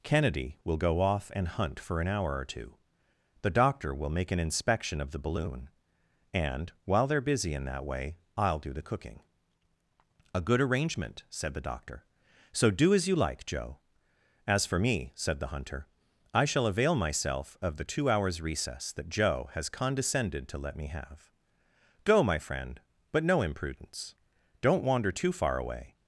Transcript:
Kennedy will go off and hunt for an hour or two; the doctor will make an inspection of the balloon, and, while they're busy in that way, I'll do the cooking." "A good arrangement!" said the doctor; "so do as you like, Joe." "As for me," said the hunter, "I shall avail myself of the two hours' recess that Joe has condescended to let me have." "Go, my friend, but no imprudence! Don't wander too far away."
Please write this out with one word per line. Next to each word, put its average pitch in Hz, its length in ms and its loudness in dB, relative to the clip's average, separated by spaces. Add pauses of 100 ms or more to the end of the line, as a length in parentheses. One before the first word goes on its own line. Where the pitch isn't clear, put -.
Kennedy 98 600 0
will 82 140 0
go 85 220 4
off 98 360 2
and 92 120 0
hunt 80 320 -2
for 82 220 -2
an 87 60 0
hour 95 280 0
or 67 100 -4
two; 57 300 -12 (680)
the 101 80 2
doctor 123 420 4
will 71 160 -2
make 87 220 0
an 92 80 2
inspection 82 600 0
of 71 120 -6
the 78 80 -6
balloon, 71 500 -4 (640)
and, 78 380 -2 (140)
while 104 200 4
they're 139 240 0
busy 101 240 0
in 67 120 -4
that 67 200 -6
way, 67 320 -6 (180)
I'll 95 220 2
do 73 160 -8
the 73 140 -8
cooking." 55 340 -8 (1120)
"A 92 80 0
good 117 180 2
arrangement!" 127 680 -2
said 76 240 -6
the 69 140 -6
doctor; 60 360 -10 (480)
"so 113 200 6
do 160 240 6
as 180 120 2
you 190 80 4
like, 80 300 0
Joe." 65 320 -6 (720)
"As 101 180 4
for 87 140 0
me," 92 340 2
said - 260 -2
the 71 140 -6
hunter, 69 320 -8 (480)
"I 120 120 4
shall 139 200 0
avail 120 300 2
myself 76 680 -2
of 80 160 -2
the 76 80 -6
two 143 240 -2
hours' 95 320 0
recess 78 520 -6
that 80 220 -10
Joe 78 380 2
has - 240 -6
condescended 127 680 -2
to - 100 -8
let 71 180 -6
me 76 120 -6
have." 71 440 -10 (760)
"Go, 202 180 8
my 85 160 4
friend, 65 420 -6 (300)
but 160 140 2
no 170 180 4
imprudence! - 720 -6 (460)
Don't 147 260 4
wander 120 240 2
too 180 220 -2
far 65 260 0
away." 62 380 -8 (120)